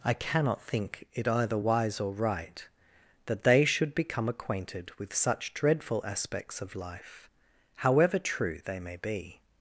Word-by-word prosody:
I 120 - +2
cannot 150 -7 0
think 105 -4 -5
it 120 -1 -4
either 115 -2 +2
wise 110 0 +1
or 100 -1 -2
right 110 0 -3 0.6
that - - -4
they 130 +4 +8
should 150 -1 +2
become 120 -8 -1
acquainted 95 -6 -6
with 100 -2 -10
such - - +1
dreadful 150 +1 +1
aspects - - -4
of - - -9
life, 90 -2 -12 0.5
however 160 +9 +5
true 85 - -2
they 95 -1 -6
may 90 -1 -10
be. 90 -3 -7
115 Hz, 150 wpm, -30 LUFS, 95-130 Hz, 0.6 s, they